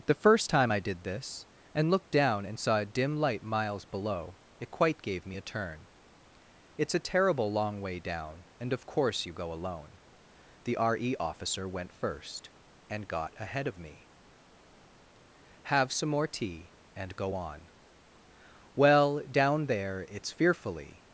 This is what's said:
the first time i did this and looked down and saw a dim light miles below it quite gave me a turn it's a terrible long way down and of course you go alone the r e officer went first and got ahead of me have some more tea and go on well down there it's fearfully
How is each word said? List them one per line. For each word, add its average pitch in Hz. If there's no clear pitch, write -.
the 147
first 220
time 123
i 104
did 90
this 95
and 156
looked 190
down 120
and 107
saw 110
a 104
dim 135
light 135
miles 107
below 95
it -
quite 160
gave 95
me 95
a 98
turn 90
it's 151
a 175
terrible 156
long 104
way 90
down 82
and 123
of -
course 127
you 87
go 85
alone 82
the 120
r 113
e 123
officer 92
went 92
first -
and 107
got 80
ahead 110
of 123
me 85
have 135
some 156
more 147
tea 87
and 92
go 98
on 80
well 143
down 143
there 98
it's 101
fearfully 90